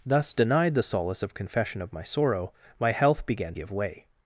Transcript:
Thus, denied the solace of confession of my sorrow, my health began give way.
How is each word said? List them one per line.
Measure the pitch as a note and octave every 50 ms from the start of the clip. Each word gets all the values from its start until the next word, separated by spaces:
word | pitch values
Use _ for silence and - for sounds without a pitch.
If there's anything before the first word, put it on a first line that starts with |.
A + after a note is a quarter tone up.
| _
Thus, | B2+ C3+ D3 D3 - -
denied | - A#2 A2+ C3+ D#3+ E3+ E3+ D3+
the | B2+
solace | A2 - - F#2+ E2+ F2+ F#2+ -
of | - G2 -
confession | - G2+ F#2 - A#2+ G#2+ - - G2+
of | F2+ - -
my | D#2
sorrow, | E2 - - D3 D3+ C3+ A2 F#2 F2+ F#2 _ _ - - - _
my | A#2+ A#2
health | A2+ - C#3+ C#3+ D#3 - -
began | - A#2 - F#2 E2
give | E2+ D#2 D2+ -
way. | G2 G2+ G#2 - - - _ _ _ _ _